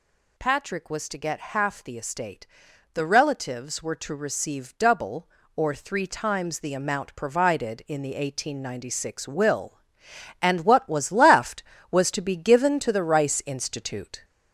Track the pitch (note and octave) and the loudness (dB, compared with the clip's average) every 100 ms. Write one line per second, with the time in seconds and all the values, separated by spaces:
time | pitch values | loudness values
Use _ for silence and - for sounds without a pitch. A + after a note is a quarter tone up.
0 | _ _ _ _ B3 C#4 - F3 _ D#3 | _ _ _ _ 0 0 -2 -10 _ -8
1 | - D3 D#3 D3 - G#3+ G3+ - - A#2 | -8 -6 -6 -6 -4 0 0 -2 -14 -12
2 | - - A2 - - _ - _ _ - | -10 -8 -10 -12 -20 _ -20 _ _ -6
3 | D#3+ A3 D4+ C4 - B2 C#3+ - D#3+ D#3 | 4 6 6 0 -6 -8 -8 -8 -6 -6
4 | - C#3+ C#3+ - D#3+ C#3 B2+ _ A#3 G#3+ | -8 -8 -6 -6 -6 -6 -10 _ 2 2
5 | G2 C3 _ _ _ - D#3 C#3 - G3 | -2 -10 _ _ _ -2 -2 -4 -6 -6
6 | F#3 - A3 G3 F3 D#3 D3+ C3+ C#3+ C#3+ | -6 -4 -2 -2 -4 -6 -6 -6 -4 -4
7 | - - C#3+ D#3+ F3+ E3 A2+ B2 - C#3+ | -6 -8 -4 2 2 2 -4 -8 -8 -8
8 | C3+ C3 C#3+ C#3 D#3 C#3 C3 B2 B2 - | -6 -6 -6 -6 -8 -8 -8 -10 -8 -8
9 | A#2+ - - D3 G#3+ A#2+ F#2 _ _ _ | -8 -10 -8 0 2 2 -4 _ _ _
10 | - - - - F3+ F3+ D#3+ B3 - D#3 | -20 -20 -20 -2 0 2 6 6 4 -4
11 | C3+ G3+ D#4 F3 A#2 - - - _ F3 | -2 6 8 8 4 -14 -20 -20 _ 2
12 | F3+ - F#3 F3 E3 A#3+ C#4+ C#4+ A#3+ G3+ | 2 -2 -4 -4 6 6 6 0 0 0
13 | E3 D#3 D3 - - C3 - - - G#2 | 2 2 2 -2 -6 -8 -8 -8 -10 -10
14 | - - _ _ _ | -12 -18 _ _ _